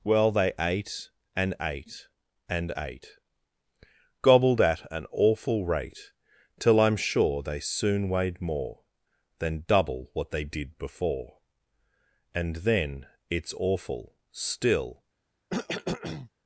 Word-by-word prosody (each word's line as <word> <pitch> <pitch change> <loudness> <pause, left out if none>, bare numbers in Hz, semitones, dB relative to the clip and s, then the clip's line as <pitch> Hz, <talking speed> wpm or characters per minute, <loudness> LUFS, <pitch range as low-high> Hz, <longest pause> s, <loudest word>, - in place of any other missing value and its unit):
Well, 110 +1 +5
they 105 -3 +2
ate 90 +4 -2 0.3
and 95 0 +1
ate 75 -3 -6 0.4
and 85 0 -2
ate, - - -9 1.1
Gobbled 130 -1 +8
at 80 -1 +3
an - - -6
awful 110 -1 +2
rate 85 - -4 0.5
Till 110 -1 +7
I'm 110 0 +5
sure 70 -6 +2
they 75 +1 -5
soon 100 +4 0
weighed 95 -1 -1
more 80 -4 -5 0.6
Than 80 -1 -4
double 65 0 +2
what - - -5
they 75 - -2
did 75 -2 -8
before. - - -5 1.0
And 85 -2 -3
then, 75 -12 +1 0.2
it's 85 +1 -3
awful, 95 -1 -3 0.2
still - - 0
90 Hz, 110 wpm, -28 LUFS, 80-110 Hz, 1.1 s, Gobbled